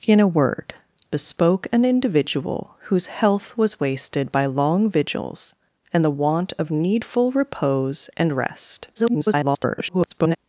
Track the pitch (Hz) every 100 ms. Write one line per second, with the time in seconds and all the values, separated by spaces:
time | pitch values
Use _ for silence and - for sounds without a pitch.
0 | - 214 202 160 131 - - - _ _
1 | _ 147 - - 170 190 - 233 247 254
2 | 254 151 - 143 151 - - _ - 185
3 | - - 214 196 - - 220 - 139 135
4 | - 143 135 139 139 131 143 175 214 165
5 | 143 - 65 - - _ _ _ _ 170
6 | 160 143 147 160 185 - 156 156 175 226
7 | - 240 247 262 277 - 139 135 131 143
8 | - - 165 131 - - - - - -
9 | 233 165 180 147 139 139 - - - 180
10 | - - 160 165